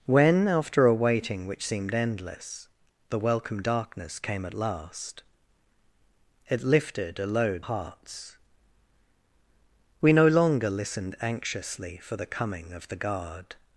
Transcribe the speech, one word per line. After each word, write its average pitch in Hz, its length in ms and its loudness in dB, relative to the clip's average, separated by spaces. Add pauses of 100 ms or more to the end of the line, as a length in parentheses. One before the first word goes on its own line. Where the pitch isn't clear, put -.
When, 160 400 6
after 156 380 2
a 117 100 8
waiting 110 500 0
which 98 200 -8
seemed 98 280 -4
endless, 107 720 -6 (440)
the 117 80 -2
welcome 110 420 -2
darkness 110 580 -4
came 98 280 -6
at 85 80 -10
last, 90 720 -8 (1200)
it 123 160 -2
lifted 117 560 0
a 98 60 -2
load 104 400 0
hearts; - 800 -10 (1600)
we 156 140 8
no 156 140 8
longer 156 420 4
listened 98 540 -4
anxiously 95 760 -6
for - 180 -10
the 90 120 -8
coming 90 440 -6
of 87 180 -14
the 98 60 -8
Guard. 90 600 -8 (200)